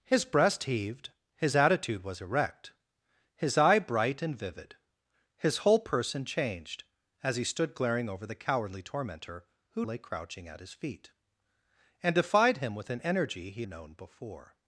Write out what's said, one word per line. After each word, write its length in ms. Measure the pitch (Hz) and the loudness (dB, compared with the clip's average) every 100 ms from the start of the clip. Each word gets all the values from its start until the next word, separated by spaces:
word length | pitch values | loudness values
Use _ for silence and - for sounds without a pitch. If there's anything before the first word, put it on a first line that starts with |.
His 220 | _ 254 | _ 0
breast 380 | - 147 185 - | 4 4 4 2
heaved; 460 | - 117 101 123 - _ _ | -2 -2 -2 -8 -16 _ _
his 200 | _ 156 | _ 2
attitude 480 | 143 147 190 - 101 | 6 6 4 0 -4
was 180 | 95 90 | -6 -8
erect; 520 | 92 131 120 - - _ _ _ _ _ _ | -2 0 0 -4 -20 _ _ _ _ _ _
his 220 | _ 151 135 | _ 0 6
eye 220 | 156 214 | 6 6
bright 420 | 180 113 117 139 | 4 2 2 0
and 160 | 165 123 | -6 -6
vivid; 380 | 95 80 - - _ _ _ _ _ _ | -8 -10 -18 -20 _ _ _ _ _ _
his 200 | 160 - | 0 2
whole 220 | 202 214 | 4 4
person 460 | 214 135 - 143 | 4 -2 -2 -6
changed, 580 | 131 - 127 90 80 - _ _ _ _ | -4 -2 -2 -4 -10 -16 _ _ _ _
as 120 | 135 | -2
he 80 | 123 | -2
stood 320 | 113 - 160 | -2 0 -2
glaring 340 | - 123 120 117 | 0 0 0 -2
over 160 | 95 | -6
the 100 | 107 | -8
cowardly 480 | 113 - 131 104 95 | -6 -2 0 -2 -8
tormentor 600 | 90 143 120 80 - 85 _ _ _ | -8 -6 -6 -8 -10 -12 _ _ _
who 160 | 226 | -8
lay 140 | 226 117 | -6 -6
crouching 500 | - 85 85 - 85 | -8 -10 -8 -12 -14
at 140 | 78 | -16
his 120 | 92 | -16
feet; 380 | - 156 95 - _ _ _ _ _ _ _ _ _ | -10 -10 -10 -16 _ _ _ _ _ _ _ _ _
and 140 | 175 | 0
defied 420 | 170 - 208 240 208 | 2 4 6 6 4
him 160 | 127 | -4
with 160 | 104 - | -6 -6
an 120 | 120 | -4
energy 500 | 165 185 139 92 92 | 0 0 0 -4 -10
he 140 | 101 110 | -8 -8
known 280 | 85 78 | -8 -14
before. 640 | 80 90 _ 120 78 62 _ | -16 -18 _ -12 -12 -16 _